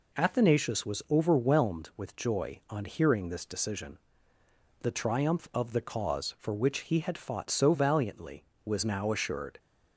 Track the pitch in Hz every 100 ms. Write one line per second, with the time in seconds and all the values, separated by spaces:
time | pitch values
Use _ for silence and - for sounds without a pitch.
0 | _ - 175 - 202 147 - 107 - 104
1 | - 151 165 151 120 151 113 82 78 -
2 | 98 - 123 101 67 71 _ 104 101 -
3 | 160 110 87 85 - 90 - 101 73 -
4 | _ _ _ _ _ _ _ _ 120 -
5 | 113 120 147 170 - 120 120 113 - 113
6 | 95 71 - - - 104 131 - - 165
7 | 160 165 - 107 - - 139 156 139 156
8 | 110 - 78 73 _ _ - 104 107 98
9 | 104 107 - 71 69 - _ _ _